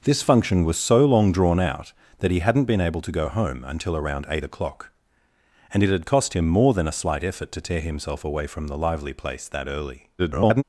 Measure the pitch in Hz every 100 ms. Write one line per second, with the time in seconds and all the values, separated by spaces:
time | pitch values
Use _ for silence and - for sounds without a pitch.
0 | - 143 - 127 - 92 82 82 - 117
1 | 143 117 101 90 90 87 90 69 - _
2 | _ _ 95 90 82 123 120 107 87 82
3 | - 82 78 110 92 64 64 78 95 80
4 | 73 71 69 78 76 - 82 - - _
5 | _ _ _ _ _ _ _ 101 101 95
6 | 80 139 - 90 82 90 135 101 78 -
7 | 90 73 90 - 76 90 - 87 80 73
8 | - 71 78 73 73 - 76 73 82 82
9 | 71 67 71 64 - 71 69 71 71 64
10 | _ - 87 67 107 117